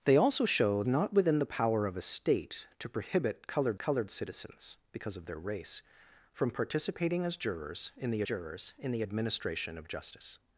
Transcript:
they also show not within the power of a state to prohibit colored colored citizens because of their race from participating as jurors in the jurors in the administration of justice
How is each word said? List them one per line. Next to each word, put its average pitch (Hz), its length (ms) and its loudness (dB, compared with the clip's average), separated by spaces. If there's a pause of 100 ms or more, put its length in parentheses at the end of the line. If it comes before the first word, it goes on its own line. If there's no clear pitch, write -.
they 139 140 8
also 233 280 6
show 104 420 4
not 151 280 2
within 170 240 6
the 143 80 2
power 113 400 2
of 92 100 -4
a 90 60 -4
state - 640 0 (120)
to - 100 -8
prohibit 117 580 -2
colored 123 340 0
colored 127 340 0
citizens - 680 -6 (140)
because 104 260 -8
of 85 100 -12
their 82 120 -8
race 95 440 -6 (500)
from 123 180 0
participating 170 720 -2
as 175 120 -2
jurors 80 600 -6
in 127 140 -2
the 107 120 2
jurors 87 560 -4
in 131 140 -6
the 113 120 -2
administration 101 760 -2
of 80 100 -12
justice - 520 -10 (180)